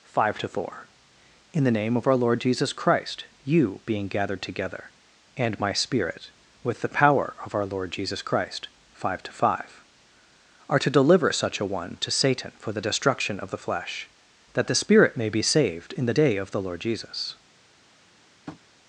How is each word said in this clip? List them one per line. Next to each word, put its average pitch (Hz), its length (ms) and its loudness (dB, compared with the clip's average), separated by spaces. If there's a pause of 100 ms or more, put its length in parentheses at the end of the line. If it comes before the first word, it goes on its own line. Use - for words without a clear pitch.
Five 107 360 0
to 110 80 -6
four - 420 -8 (640)
In 143 100 2
the 127 80 4
name 110 240 0
of 117 100 -2
our 135 120 4
Lord 120 240 2
Jesus 127 320 0
Christ, - 540 0 (160)
you 135 420 2
being 101 240 -4
gathered 101 320 -2
together, - 500 -8 (460)
and 117 200 -2
my 101 140 0
spirit, - 600 -2 (320)
with 120 180 -4
the 117 80 -4
power 143 460 4 (100)
of 107 100 -10
our 104 100 0
Lord 95 260 -6
Jesus 98 300 -6
Christ, - 460 -4 (240)
five 92 320 -6
to - 80 -12
five - 520 -2 (840)
are 143 100 4
to 147 100 0
deliver 143 440 6
such - 260 -2
a 107 60 -2
one 92 340 -6
to - 100 -6
Satan - 480 -2
for - 140 -8
the 104 80 -4
destruction 104 640 -2
of 98 100 -10
the 104 60 -6
flesh, - 520 -6 (440)
that 123 140 0
the 131 80 0
spirit 208 420 6
may 113 100 -2
be 107 140 0
saved 101 520 0
in 135 120 -2
the 117 80 0
day 127 260 4
of 98 140 -6
the 107 100 -4
Lord 90 200 -6
Jesus. - 580 -6 (1500)